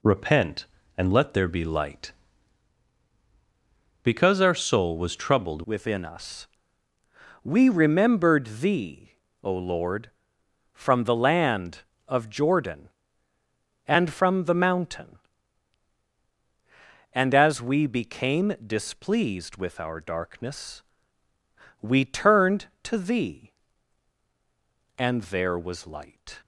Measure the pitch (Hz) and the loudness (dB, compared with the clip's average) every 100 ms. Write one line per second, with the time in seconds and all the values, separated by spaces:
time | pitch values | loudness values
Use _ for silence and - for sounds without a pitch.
0 | 107 98 - 151 85 - - _ _ - | 2 0 2 2 2 -6 -16 _ _ -4
1 | 92 110 147 98 92 85 82 78 73 73 | 2 2 2 -2 -2 -2 -2 -2 -4 -8
2 | - _ _ _ _ _ _ _ _ _ | -20 _ _ _ _ _ _ _ _ _
3 | _ _ _ _ _ _ _ _ _ _ | _ _ _ _ _ _ _ _ _ _
4 | 123 117 180 196 185 170 - 113 87 82 | -2 2 2 4 2 2 0 0 0 -2
5 | 87 - - 139 87 78 82 107 - 98 | -4 -6 0 0 0 -8 -6 -6 -4 -6
6 | 82 85 - - - _ _ _ _ _ | -6 -14 -16 -16 -20 _ _ _ _ _
7 | _ _ - - - 190 262 180 156 160 | _ _ -20 -14 -2 4 4 6 4 4
8 | 226 226 165 151 117 107 180 185 90 69 | 4 4 4 2 0 -4 -2 -2 -6 -12
9 | - _ _ _ 98 92 90 87 87 101 | -20 _ _ _ -6 -4 -4 -4 -2 -4
10 | - _ _ _ _ _ _ _ - 123 | -10 _ _ _ _ _ _ _ 2 2
11 | 117 117 127 170 151 104 87 - _ _ | 4 2 4 4 2 0 -6 -12 _ _
12 | - 127 110 104 151 185 98 73 - _ | -4 -4 -4 -2 0 0 -2 -12 -18 _
13 | _ _ _ _ _ _ _ _ - 151 | _ _ _ _ _ _ _ _ 0 2
14 | 175 - 185 190 170 175 185 180 170 - | 2 2 2 2 0 2 2 0 -4 -10
15 | - - _ _ _ _ _ _ _ _ | -18 -20 _ _ _ _ _ _ _ _
16 | _ _ _ _ _ _ _ - - _ | _ _ _ _ _ _ _ -20 -20 _
17 | _ 127 131 139 151 143 120 143 147 120 | _ 0 4 6 4 2 -2 0 0 -2
18 | 110 - 127 151 202 165 107 107 - - | -6 -6 -2 0 -2 -4 -4 -4 -4 -10
19 | - 226 156 92 - - 90 - 80 80 | -4 -2 -2 -6 -10 -8 -8 -8 -10 -10
20 | 76 82 82 - 78 - - - _ _ | -8 -8 -8 -10 -12 -10 -16 -18 _ _
21 | _ _ _ _ _ _ - _ 107 135 | _ _ _ _ _ _ -20 _ 0 2
22 | 131 - 208 214 185 202 - _ - 226 | 2 2 4 6 4 0 -6 _ -6 -4
23 | 180 240 113 71 - _ _ _ _ _ | -2 -2 -4 -8 -20 _ _ _ _ _
24 | _ _ _ _ _ _ _ _ _ - | _ _ _ _ _ _ _ _ _ -4
25 | 127 123 98 95 92 87 87 87 82 76 | -2 -2 -4 -2 -2 -2 -6 -10 -12 -14
26 | 73 _ - - | -16 _ -20 -20